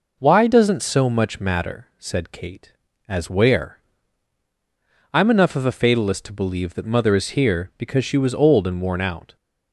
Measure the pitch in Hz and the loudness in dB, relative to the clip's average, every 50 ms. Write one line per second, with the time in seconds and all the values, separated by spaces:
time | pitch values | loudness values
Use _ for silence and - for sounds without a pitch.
0 | _ _ _ _ 127 139 170 208 226 233 247 233 214 202 196 123 - - - 135 | _ _ _ _ 2 4 4 6 4 6 6 4 4 4 0 -2 -4 -2 0 0
1 | 131 123 117 117 110 104 - - 98 95 90 87 85 - - - - _ _ _ | 2 2 2 0 0 -2 -2 -6 -4 -2 -2 -2 -4 -6 -10 -12 -18 _ _ _
2 | - - - 92 85 - - - - 87 95 - - _ _ _ _ _ _ _ | -12 -6 -6 -6 -6 -8 -14 -14 -14 -14 -14 -16 -20 _ _ _ _ _ _ _
3 | _ - 101 90 85 - 95 95 110 131 120 87 - - - _ _ _ _ _ | _ -6 -6 -6 -6 -4 0 2 4 4 4 0 -2 -8 -16 _ _ _ _ _
4 | _ _ _ _ _ _ _ _ _ _ _ _ _ _ _ _ _ _ _ _ | _ _ _ _ _ _ _ _ _ _ _ _ _ _ _ _ _ _ _ _
5 | _ _ - 151 196 226 233 202 180 160 - 143 131 127 - - - 120 120 117 | _ _ 0 0 2 4 4 4 2 2 0 -2 -2 -2 -2 0 2 2 2 2
6 | 107 98 95 - - - 101 101 98 95 90 90 90 87 - - 87 110 113 120 | 0 -2 -4 -4 -8 -14 -8 -6 -4 -4 -2 -4 -6 -6 -6 -10 -6 -2 -2 0
7 | 110 110 101 98 - - - 143 139 113 90 85 90 - _ _ 117 - - 135 | 2 2 0 0 -2 -2 -2 0 0 0 0 -2 -4 -8 _ _ -12 -4 -4 -4
8 | 127 - - 143 135 131 - - 143 156 147 110 87 92 90 90 92 92 90 90 | -4 0 -2 0 0 -2 0 2 4 4 4 4 2 -2 -6 -4 -4 -4 -4 -4
9 | 92 95 87 - - _ _ _ _ _ _ _ _ _ | -4 -6 -6 -10 -16 _ _ _ _ _ _ _ _ _